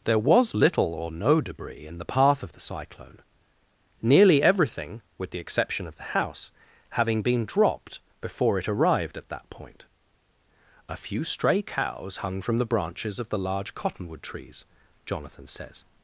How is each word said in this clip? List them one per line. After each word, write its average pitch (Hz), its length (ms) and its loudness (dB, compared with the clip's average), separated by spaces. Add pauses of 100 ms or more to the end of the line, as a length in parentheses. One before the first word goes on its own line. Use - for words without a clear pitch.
"There 110 140 4
was 175 360 4
little 107 400 2
or 82 160 -4
no 113 300 2
debris 71 440 -10
in 85 140 -12
the 87 100 -8
path 139 320 4
of 90 120 -10
the - 60 -20
cyclone, - 640 -10 (800)
nearly 147 420 8
everything, 131 600 0 (160)
with - 120 -4
the 90 80 -8
exception - 480 -2
of 80 120 -12
the - 180 -8
house, 110 340 -4 (400)
having 113 320 0
been 120 220 2
dropped 143 560 0 (220)
before 101 360 0
it 92 100 -4
arrived 110 500 0
at 73 100 -14
that - 220 -12
point. - 340 -16 (1040)
"A 85 80 -6
few 101 260 -4
stray 160 380 0
cows 90 580 -6
hung 95 220 -4
from 113 160 0
the 120 160 0
branches 95 480 -2
of 117 80 -6
the 107 100 -2
large 98 360 -4
cottonwood 82 480 -6
trees, 67 420 -12 (400)
Jonathan 71 420 -8
says..." - 380 -12 (200)